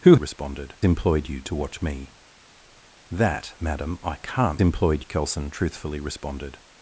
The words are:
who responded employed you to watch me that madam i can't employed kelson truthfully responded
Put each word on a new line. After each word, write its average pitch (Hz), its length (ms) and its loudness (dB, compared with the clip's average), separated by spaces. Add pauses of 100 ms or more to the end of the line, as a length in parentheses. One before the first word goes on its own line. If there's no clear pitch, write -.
who 180 140 12
responded 71 680 -6
employed 80 460 4
you 67 140 -8
to - 120 -8
watch 73 280 -6
me 69 300 -6 (1000)
that 87 480 -2
madam 78 420 -4
i 80 160 -6
can't 101 440 -2
employed 82 480 2
kelson 73 420 -4
truthfully 76 500 -6
responded 69 600 -10 (220)